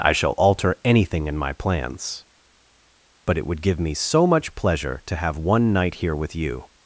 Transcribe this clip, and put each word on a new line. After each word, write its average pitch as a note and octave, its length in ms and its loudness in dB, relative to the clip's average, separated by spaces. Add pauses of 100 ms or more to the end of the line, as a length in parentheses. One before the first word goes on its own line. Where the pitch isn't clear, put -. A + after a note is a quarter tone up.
I D2+ 120 4
shall D2+ 180 0
alter F#2+ 520 2
anything F#2+ 440 2
in D2+ 100 -4
my C#2 160 -4
plans. C#2+ 720 -6 (1000)
But E2+ 120 0
it B1 80 -4
would D#2 160 -4
give F2 180 0
me D#2+ 140 0
so D#3+ 320 2
much E3 300 0
pleasure D2+ 500 -2
to - 100 -4
have D#2 220 -4
one G#2+ 340 2
night F2+ 240 2
here D#2+ 200 -2
with D2+ 200 -6
you. C#2 300 -4 (200)